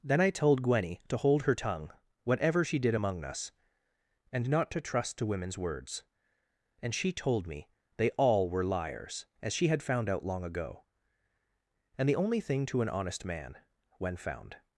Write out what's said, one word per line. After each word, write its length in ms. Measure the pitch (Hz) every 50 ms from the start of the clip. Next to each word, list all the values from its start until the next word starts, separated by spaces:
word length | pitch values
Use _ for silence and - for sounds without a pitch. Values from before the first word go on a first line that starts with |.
| -
Then 180 | 139 139 160
I 100 | 185 190
told 320 | 185 - 151 147 143 131 127
Gwenny 360 | 123 123 113 92 82 87 - _ _
to 80 | 131
hold 260 | 120 - 139 143 151 139
her 100 | 147 123
tongue 380 | - - 113 92 78 78 - - _ _ _ _ _ _
(whatever 420 | 120 127 - - 160 160 175 165
she 140 | - - 143
did 160 | 123 117 110
among 320 | 110 101 98 92 85 73
us), 260 | 67 69 - - - _ _ _ _ _ _ _ _ _ _ _ _ _ _ _ _
and 160 | - 123 120
not 240 | 131 143 160 165 -
to 100 | - 170
trust 360 | - - - 123 - - -
to 80 | - 120
women's 320 | 107 104 92 90 92 90
words; 460 | 95 90 87 76 65 64 - - - _ _ _ _ _ _ _ _ _ _ _ _ _ _ _ _
and 140 | - 117 117
she 160 | - - 185
told 360 | 180 - - 139 123 107 85
me 200 | 85 76 73 - _ _ _ _ _ _
they 120 | - 107 117
all 380 | - - 139 127 110 101 92 87
were 140 | 87 92 92
liars, 640 | 95 95 90 82 78 64 57 - - - - - _ _ _
as 120 | - 110 -
she 140 | - 175
had 160 | 156 160 151 -
found 260 | - 127 123 110 101
out 160 | 95 - -
long 200 | 92 92 92 90
ago; 400 | 85 85 87 80 62 - - _ _ _ _ _ _ _ _ _ _ _ _ _ _ _ _ _ _ _ _ _ _ _
and 100 | - 135
the 80 | 139 143
only 240 | - 190 214 233 220
thing 260 | - - 139 135 139
to 140 | - - 127
an 60 | 113
honest 380 | - - 98 95 90 - - -
man, 320 | 92 85 80 69 62 - - _ _ _ _ _ _ _
when 180 | _ 92 90 87
found. 400 | 87 - 85 69 - 50 - - - _ _ _